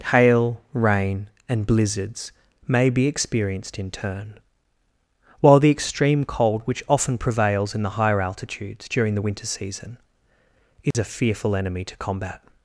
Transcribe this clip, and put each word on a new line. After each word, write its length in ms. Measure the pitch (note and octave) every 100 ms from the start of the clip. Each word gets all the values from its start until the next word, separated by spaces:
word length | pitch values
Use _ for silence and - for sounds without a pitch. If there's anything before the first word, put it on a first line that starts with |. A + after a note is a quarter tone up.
Hail, 580 | - B2+ B2 A#2+ A#2+ A#2 _
rain, 560 | B2 A2 G2+ G2 G2 G2+ _ -
and 200 | A2+ G#2
blizzards 640 | A2 G#2+ G2+ G2 A#2 - _ _ _ -
may 220 | A#2 C3
be 180 | B2 C3+
experienced 720 | C#3+ - A#2+ G2+ F#2+ - -
in 140 | F#2+
turn, 480 | - G2+ F#2+ G#2 G#2 _ _ _ _ _ _ _ _ _ _
while 180 | D3 C#3+
the 120 | D3
extreme 540 | C#3+ - - C#3+ D3
cold 360 | C3+ - A2+ A2
which 180 | B2 B2 -
often 280 | C#3+ - A#2+
prevails 580 | - A2+ G#2 G2+ G2+
in 80 | G#2+
the 140 | G2+ G2+
higher 240 | G#2+ G2+
altitudes 680 | F#2 F#2 - - G2+ G#2 -
during 280 | C3 A2
the 80 | G#2
winter 260 | G#2 G2 A2
season 520 | - G2 F#2+ - A#2+ _ _ _ _ _ _ _ _
is 160 | - B2
a 60 |
fearful 520 | G2 - A#2+ G#2 A2 G2
enemy 280 | F#2+ F2+
to 120 | F#2 -
combat. 500 | - G2 F#2+ - _ _